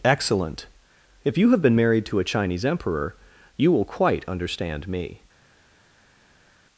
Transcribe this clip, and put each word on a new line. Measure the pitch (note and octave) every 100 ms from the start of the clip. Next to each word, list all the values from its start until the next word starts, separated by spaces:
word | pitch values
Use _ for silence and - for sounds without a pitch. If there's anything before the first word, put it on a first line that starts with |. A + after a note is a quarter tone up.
Excellent! | C3 C#3+ - G2+ E2 - - _ _ _ _ _
If | C#3+ D3+
you | A#3
have | A#3+
been | C#3
married | A2+ A#2 A2+
to | G#2 G#2
a |
Chinese | F2+ A2 G2 F2
Emperor, | B2 F3 - D#2 D2 - - _ -
you | - D#3
will | C#3+
quite | G2+ - F3+ E2+ -
understand | F#2 F2 - F2 D#2 F2+
me. | F#2 E2 - _ _ _ _ _ _ _ _ _ _ _ _ _ _ _